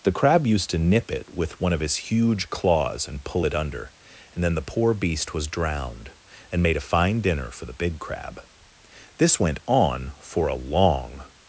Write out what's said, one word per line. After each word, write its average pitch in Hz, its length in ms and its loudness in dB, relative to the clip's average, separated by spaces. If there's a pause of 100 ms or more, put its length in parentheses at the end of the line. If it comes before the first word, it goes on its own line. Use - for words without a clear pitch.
The 98 80 4
Crab 147 360 2
used 107 240 2
to 85 80 0
nip 92 320 2
it - 180 -6
with - 320 -4
one 87 120 2
of 80 60 -2
his 76 180 -2
huge 113 520 0
claws 76 580 0
and 69 160 -10
pull 87 220 -2
it 76 100 0
under, 65 380 -6 (420)
and 85 80 -4
then 85 120 2
the 78 80 -2
poor 113 320 0
beast 87 400 -2
was 78 140 -4
drowned, 71 640 -6 (380)
and 87 120 0
made 82 160 4
a - 80 -6
fine 92 340 2
dinner 73 320 -2
for - 140 -12
the 60 80 -12
big 85 260 -4
Crab. - 460 -12 (720)
This 165 200 4
went 80 300 2
on 67 500 2
for 82 300 -2
a 67 80 -2
long 69 680 2 (240)